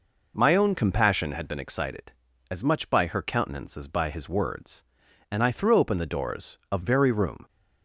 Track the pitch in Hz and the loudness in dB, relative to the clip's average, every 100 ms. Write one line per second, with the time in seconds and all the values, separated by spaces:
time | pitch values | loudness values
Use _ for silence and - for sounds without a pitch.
0 | _ _ _ - 127 180 208 185 104 107 | _ _ _ 2 4 6 2 2 2 4
1 | 107 95 78 73 76 73 67 - 71 - | 4 2 -2 -6 -6 -6 -6 -6 -6 -6
2 | - _ _ _ _ 90 131 160 - 113 | -18 _ _ _ _ -2 0 0 0 0
3 | 87 101 - 117 - 69 - - 73 85 | 2 -2 -2 -2 -2 -6 -6 -8 -4 -2
4 | 80 73 76 92 69 50 - - _ _ | -2 -4 -4 -2 -2 -4 -12 -14 _ _
5 | _ _ _ 104 120 - 208 226 131 92 | _ _ _ 0 0 2 4 4 4 0
6 | 80 76 62 - - - _ 95 90 131 | -2 -4 -4 -6 -8 -12 _ -4 0 2
7 | 139 104 90 - - _ _ _ | 2 2 -2 -2 -18 _ _ _